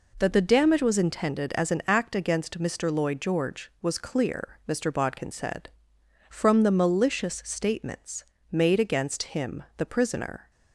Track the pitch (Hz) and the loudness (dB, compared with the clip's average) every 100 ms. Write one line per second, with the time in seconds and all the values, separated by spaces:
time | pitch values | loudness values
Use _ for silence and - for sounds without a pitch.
0 | _ - 190 202 180 247 311 311 247 208 | _ 0 4 4 6 6 6 4 4 2
1 | 170 - 156 139 143 - 165 165 - 214 | 0 0 -6 -4 -4 -2 -2 -2 2 0
2 | 233 208 175 165 160 170 170 - 170 151 | 0 -4 0 -2 -2 -4 -4 -2 -2 0
3 | 147 143 190 180 131 - - _ 170 165 | 0 -2 -2 -2 -2 -8 -18 _ -4 -4
4 | - 254 247 - - - - 156 160 143 | -4 0 0 -2 -10 -12 -8 -4 -2 0
5 | 135 - - - - - - _ _ _ | -2 -4 -12 -8 -8 -8 -14 _ _ _
6 | _ _ _ - 214 220 214 190 180 180 | _ _ _ 0 4 6 4 4 4 4
7 | 269 - 180 - - - 208 220 - - | 2 0 -6 -8 -10 -4 -4 -4 -8 -12
8 | - - - _ _ 160 165 196 214 139 | -14 -16 -16 _ _ 2 4 4 2 0
9 | 139 - - 160 127 - - - 160 - | -2 -6 -6 -6 -6 -8 -14 -8 -4 0
10 | 240 135 117 - _ _ _ | 0 -2 -8 -10 _ _ _